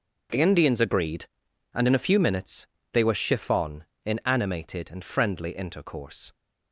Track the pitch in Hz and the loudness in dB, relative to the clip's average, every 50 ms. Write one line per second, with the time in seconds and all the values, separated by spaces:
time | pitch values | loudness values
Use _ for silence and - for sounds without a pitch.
0 | _ _ _ _ _ _ - 127 156 190 202 180 160 143 123 107 117 98 110 98 | _ _ _ _ _ _ 0 2 4 4 6 6 6 4 4 2 2 2 2 0
1 | 85 80 78 87 - _ _ _ _ _ _ _ _ _ _ 123 123 123 131 127 | 0 0 -4 -8 -10 _ _ _ _ _ _ _ _ _ _ 0 2 4 4 2
2 | - - 190 208 175 113 95 92 - - - - - _ _ _ _ _ - 120 | 2 2 2 4 4 2 0 0 -4 -4 -6 -6 -8 _ _ _ _ _ 0 2
3 | 113 113 107 - - - 131 113 - - 110 95 82 76 76 76 - _ _ _ | 2 2 2 0 0 -2 -2 -2 0 0 0 0 0 -2 -6 -12 -16 _ _ _
4 | _ 107 107 110 _ 127 131 127 107 95 90 85 80 - - 87 85 - 82 92 | _ -4 -4 -2 _ 0 0 0 0 0 -2 -4 -6 -8 -8 -8 -8 -8 -10 -12
5 | - - - 135 120 104 95 82 85 85 - 90 95 87 - - 73 - - 76 | -12 -6 -2 0 0 0 0 -4 -6 -6 -6 -6 -8 -8 -8 -10 -12 -10 -10 -10
6 | 69 71 - - - - _ _ _ _ _ _ _ _ | -10 -8 -8 -8 -8 -10 _ _ _ _ _ _ _ _